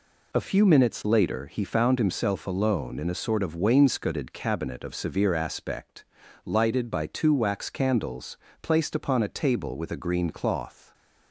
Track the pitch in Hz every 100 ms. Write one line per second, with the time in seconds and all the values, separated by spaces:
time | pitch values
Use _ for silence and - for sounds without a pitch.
0 | _ _ _ 123 - 190 208 147 123 -
1 | 107 110 90 64 71 - 95 113 120 127
2 | 101 - 110 98 - 92 107 90 64 64
3 | 82 87 - 110 90 82 101 131 139 -
4 | 95 76 64 - - 101 69 65 69 -
5 | 87 73 101 82 78 - - 58 - -
6 | _ _ - - - 104 113 123 120 87
7 | 78 - 156 143 107 101 - - 131 123
8 | 71 64 - - - _ - 160 156 156
9 | - 127 104 - 147 117 73 65 80 76
10 | 87 90 87 - 117 80 58 - - _
11 | _ _ _